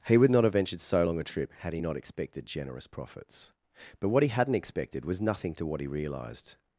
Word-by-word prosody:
He 115 - +8
would 130 +2 +8
not 120 -2 +7
have 110 -2 +5
ventured 95 -3 +1
so 85 +1 +3
long 85 -1 +1
a - - -2
trip - - -4
had 85 -2 -6
he 80 - -4
not 80 -2 -3
expected - - -8
generous 65 -4 -7
profits. - - -11 0.5
But 100 - 0
what 135 +6 +6
he 145 - +5
hadn't 125 +2 +2
expected - - -4
was 90 +4 -2
nothing 100 -6 -1
to 85 - -6
what 75 -2 -4
he 70 - -5
realised. 70 -3 -7
85 Hz, 230 wpm, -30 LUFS, 75-110 Hz, 0.5 s, He